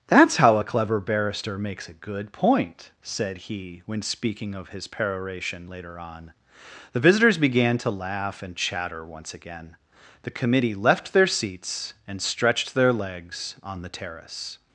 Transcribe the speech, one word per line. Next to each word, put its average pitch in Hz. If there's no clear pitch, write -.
"That's 302
how 113
a 104
clever 110
barrister 104
makes 101
a 85
good 101
point!" 185
said 95
he, 92
when 110
speaking 101
of 92
his 95
peroration 92
later 87
on. 82
The 123
visitors 202
began 123
to 117
laugh 98
and 92
chatter 85
once 80
again; 82
the -
committee 120
left 117
their 190
seats, -
and 98
stretched -
their 127
legs 92
on 95
the 90
terrace. -